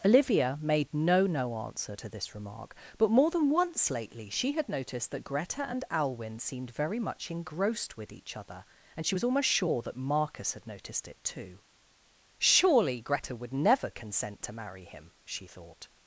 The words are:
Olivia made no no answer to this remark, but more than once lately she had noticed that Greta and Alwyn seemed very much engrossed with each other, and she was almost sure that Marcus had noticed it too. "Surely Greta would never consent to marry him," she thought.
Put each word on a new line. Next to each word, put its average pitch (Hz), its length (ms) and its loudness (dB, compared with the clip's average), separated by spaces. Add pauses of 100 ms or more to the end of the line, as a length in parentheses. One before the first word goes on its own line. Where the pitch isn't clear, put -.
Olivia 190 560 6
made 151 320 2
no 175 360 4
no 131 320 -2
answer 110 360 -6
to 104 140 -10
this - 260 -10
remark, 107 400 -10 (220)
but 214 140 4
more 277 200 8
than 320 200 4
once 339 400 2
lately 113 400 -6
she 262 220 -2
had 302 140 -2
noticed 135 440 -4
that - 160 -8
Greta 147 380 -4
and 254 260 -6
Alwyn 117 500 -2
seemed 127 300 -6
very 160 280 -4
much - 320 -6
engrossed 170 680 -4
with 107 120 -10
each - 240 -14
other, 95 300 -12 (320)
and 160 100 -4
she 196 100 2
was 185 100 0
almost 262 260 2
sure 151 320 2
that - 140 -8
Marcus 139 580 -2
had - 140 -12
noticed - 400 -8
it - 160 -16
too. 95 340 -8 (800)
"Surely 185 640 6
Greta 135 340 -2
would 120 180 -8
never 151 360 4
consent 104 540 -4
to 110 100 -8
marry 95 320 -10
him," 80 280 -16 (120)
she - 220 -10
thought. 82 400 -16 (180)